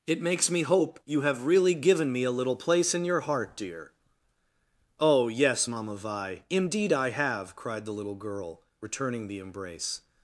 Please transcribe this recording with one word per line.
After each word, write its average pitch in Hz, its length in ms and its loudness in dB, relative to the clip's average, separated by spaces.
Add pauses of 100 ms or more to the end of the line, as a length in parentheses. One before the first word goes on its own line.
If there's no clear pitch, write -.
"It 160 140 0
makes 170 280 0
me 175 140 0
hope 156 420 2
you 147 160 0
have 135 240 0
really 180 280 6
given 156 380 4
me 123 120 0
a 127 80 2
little 127 240 0
place 170 380 2
in 175 100 -2
your 175 180 0
heart, 135 340 -4
dear." 82 360 -10 (1040)
"Oh, 139 300 6
yes, 123 420 2
Mamma 110 280 -6
Vi, 98 540 -6
indeed 190 420 0
I 131 180 2
have!" 120 460 -2
cried 110 300 -8
the 110 60 -6
little 101 240 -6
girl, 98 460 -10 (200)
returning 117 460 -4
the 98 120 -8
embrace. 92 640 -10 (220)